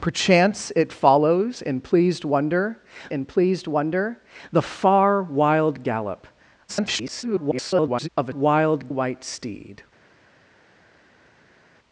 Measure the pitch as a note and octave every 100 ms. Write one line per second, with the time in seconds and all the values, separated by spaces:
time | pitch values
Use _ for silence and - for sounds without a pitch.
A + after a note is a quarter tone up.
0 | E3+ - - F3 G3 G3+ - E3 D#3 -
1 | C#3+ C#3+ D3+ F3 A3+ - - B2+ - F3
2 | F3+ D#3+ D3+ C#3 D3+ F3+ G#3 A3+ _ -
3 | - D3 C3 - F3+ F3+ - D3 D#3 F3+
4 | G#3+ A#3 _ - - E3 - - G3 G3
5 | G3 G3+ F3+ C#3 D3+ D#3 D#3 C3+ B2+ A2
6 | G#2 F2+ - _ _ _ _ - G#3 -
7 | B3 - A#3+ G3 D3 B2+ - F#3 D3+ A#2+
8 | D3+ - B2+ C#3 D3 D3+ D#3 D3+ C3 C3+
9 | B2+ B2+ - - B2 G#2 G#2+ G2+ - _
10 | _ _ _ _ _ _ _ _ _ _
11 | _ _ _ _ _ _ _ _ _